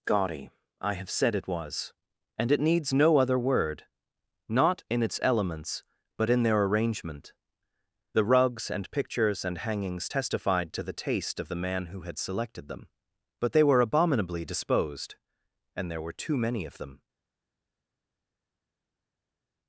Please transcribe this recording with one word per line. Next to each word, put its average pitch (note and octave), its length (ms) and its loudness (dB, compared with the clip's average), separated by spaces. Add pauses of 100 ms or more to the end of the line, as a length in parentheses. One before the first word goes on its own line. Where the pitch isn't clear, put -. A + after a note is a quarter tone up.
Gaudy, F2+ 420 2 (300)
I G2+ 160 -2
have F#2 160 -10
said A#2+ 240 2
it F#2+ 120 -2
was, E2 460 -6 (420)
and A#2 160 0
it C#3 80 4
needs D#3+ 320 0
no D3 260 6
other B2+ 200 4
word. A2 480 0 (640)
Not C#3+ 400 2
in A#2+ 140 2
its - 180 -2
elements, F#2 640 0 (340)
but A2 120 0
in B2 120 4
their A2 240 4
arrangement. G2 680 -2 (800)
The A2 120 4
rugs B2+ 460 2
and - 200 -6
pictures A2 540 -2
and F2+ 140 -2
hangings G2 500 -4
testified F#2+ 680 -2
to - 100 -6
the F2 100 -6
taste - 480 -4
of E2 80 -8
the F2 60 -4
man F#2 320 -4
who F2 160 -10
had E2 140 -8
selected F#2+ 520 -6
them; - 180 -10 (540)
but A#2+ 100 0
they D#3 140 6
were C3+ 160 6
abominably A2 640 2
disposed, D#2 720 -2 (580)
and F2+ 160 -4
there E2 100 -4
were E2 120 -6
too - 240 -4
many A#2 280 -2
of C#2+ 120 -12
them. C#2 260 -12 (2750)